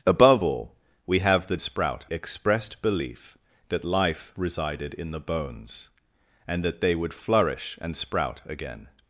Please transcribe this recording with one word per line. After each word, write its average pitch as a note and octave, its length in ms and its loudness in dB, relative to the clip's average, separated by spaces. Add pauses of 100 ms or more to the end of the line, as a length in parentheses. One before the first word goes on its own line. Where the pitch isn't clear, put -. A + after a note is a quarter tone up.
Above A#2+ 380 8
all, C2 340 -2 (320)
we F#2 120 4
have F#2+ 280 4
the F2+ 140 -2
sprout - 500 -4
expressed - 720 -2
belief D#2+ 560 -4 (300)
that E2+ 160 -4
life F2+ 520 0
resided D2+ 580 -4
in E2 160 -8
the D#2 100 -8
bones, C2+ 680 -8 (580)
and F2 180 -4
that E2 160 -2
they F2 140 4
would E2 200 -2
flourish G2 680 0
and E2 160 -6
sprout D2 500 -4
again. C2+ 420 -12 (200)